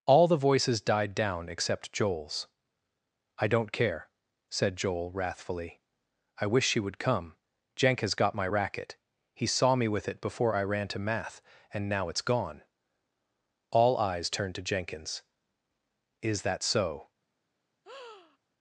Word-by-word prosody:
All 140 +6 +10
the 175 0 +5
voices 135 -5 +4
died 100 +1 +1
down 95 -5 -1
except 85 -1 -3
Joel's. 75 -1 -2 0.9
"I 105 - +2
don't 115 -1 +1
care," - - -1 0.4
said 95 - 0
Joel 90 -1 -3
wrathfully. 90 -3 -6 0.6
"I 105 - 0
wish 130 +5 +4
she - - +4
would 100 -3 -5
come. 105 -12 -1 0.4
Jenk 130 -3 +4
has 105 -4 0
got 100 - +2
my 95 -3 -2
racket. 100 0 -2 0.4
He - - -3
saw 130 0 +5
me 120 -3 +2
with 105 -2 -3
it - - -6
before 115 -4 0
I 100 - +1
ran 100 0 -2
to - - -5
math; 105 -1 -4 0.3
and 100 -1 -4
now 95 -3 0
it's - - -2
gone." 115 - -1 1.1
All 120 +2 +6
eyes 85 -4 -1
turned 95 -4 -3
to 100 - -6
Jenkins. 90 -5 -4 1.0
"Is 105 -4 -2
that - - -2
so?" - - 0
100 Hz, 145 wpm, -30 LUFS, 90-115 Hz, 1.1 s, All